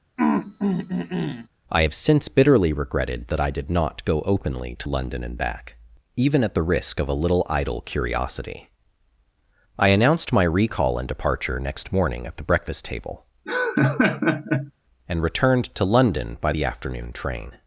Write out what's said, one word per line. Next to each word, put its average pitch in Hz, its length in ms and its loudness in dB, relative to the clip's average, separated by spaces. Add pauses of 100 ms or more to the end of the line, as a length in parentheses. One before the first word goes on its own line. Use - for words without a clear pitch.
(1700)
I 82 120 2
have 78 120 2
since - 360 4
bitterly 127 420 6
regretted 65 560 -4
that 73 140 -2
I 71 100 0
did 71 180 -6
not 85 360 -2
go 80 160 0
openly 64 540 -2
to - 140 -6
London 64 380 -4
and 60 140 -8
back, 58 380 -6 (380)
even 139 300 2
at 101 100 -2
the 87 80 2
risk - 380 0
of 69 80 -2
a 71 60 0
little 87 340 2
idle 65 320 -2
curiosity. - 880 -6 (1080)
"I 101 100 4
announced 120 420 4
my 104 140 4
recall 82 540 2
and 65 100 -6
departure 65 520 -2
next 67 300 -6
morning 64 360 0
at - 100 -12
the - 80 -12
breakfast - 400 0
table, - 400 -10 (1800)
and 85 140 -2
returned 123 440 2 (100)
to - 80 0
London 92 580 2
by 76 100 0
the 76 160 0
afternoon 62 460 -6
train. 58 460 -8 (100)